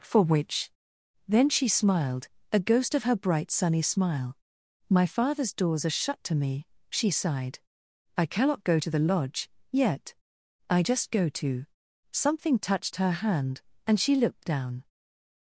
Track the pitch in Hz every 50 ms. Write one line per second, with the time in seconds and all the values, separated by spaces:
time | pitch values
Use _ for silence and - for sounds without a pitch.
0 | - - - 220 185 160 160 151 143 - - - - - _ _ _ _ _ _
1 | _ _ _ _ _ - 202 226 269 294 - - 269 226 - - 214 196 190 170
2 | 147 131 127 127 - - - - - _ - 208 185 - 226 247 254 - - 277
3 | 226 240 247 190 - 190 165 151 151 - - - 185 170 165 160 156 - - 196
4 | 185 180 156 135 127 123 131 _ _ _ _ _ _ _ _ _ _ _ 190 185
5 | 180 170 - - 240 277 294 302 269 202 - - 190 170 160 151 143 160 - -
6 | - - - _ _ - 165 147 143 135 135 139 - _ - - _ _ - -
7 | - 202 160 - - 170 143 131 127 127 - - _ _ _ _ _ _ _ _
8 | _ _ _ - 170 - - 190 254 294 285 - _ - 165 160 - 170 147 151
9 | 151 165 196 180 135 135 - - - _ - - - _ - 269 269 202 139 -
10 | _ - - _ _ _ _ _ _ _ _ _ _ - 175 180 170 - 247 -
11 | - - - 208 180 156 - - - 139 127 123 139 _ _ _ _ _ _ _
12 | _ _ - - - 277 311 311 - 330 277 214 - - 196 190 - - - -
13 | 190 185 175 165 202 220 185 147 135 131 131 - _ - - - _ - 220 -
14 | - - 285 269 247 180 - _ _ - 151 135 127 127 123 123 - _ _ _
15 | _ _ _ _ _ _ _ _ _ _